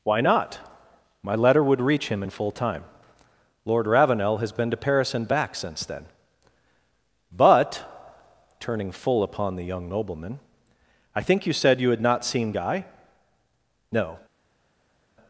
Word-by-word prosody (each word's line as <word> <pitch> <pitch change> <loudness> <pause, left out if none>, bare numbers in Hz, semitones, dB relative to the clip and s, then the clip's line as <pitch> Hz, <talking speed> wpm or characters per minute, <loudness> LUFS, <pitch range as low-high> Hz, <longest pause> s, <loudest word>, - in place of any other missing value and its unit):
"Why - - +2
not? - - +2 0.6
My 100 +2 -3
letter 130 +7 +5
would 135 -2 +2
reach 145 +3 +1
him 105 -3 -3
in 95 - -6
full 105 +1 -5
time. - - -5 0.8
Lord 115 0 0
Ravenel 110 -3 +4
has 110 -1 -5
been 115 +1 -2
to 115 - -2
Paris 135 -1 0
and 115 -3 -4
back - - -1
since - - -7
then. - - -11 1.3
But" - - +6 0.8
turning 105 -5 -6
full 120 +3 -1
upon 100 -1 -4
the 90 -1 -9
young 90 -1 -8
nobleman 100 - -7 0.8
"I - - -2
think 190 +1 +1
you 165 - +1
said 130 -2 +4
you 125 - +2
had 115 -2 +1
not 120 +1 +2
seen 120 -3 -2
Guy?" 185 - -3 1.1
"No." - - -3
115 Hz, 145 wpm, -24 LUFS, 105-130 Hz, 1.3 s, But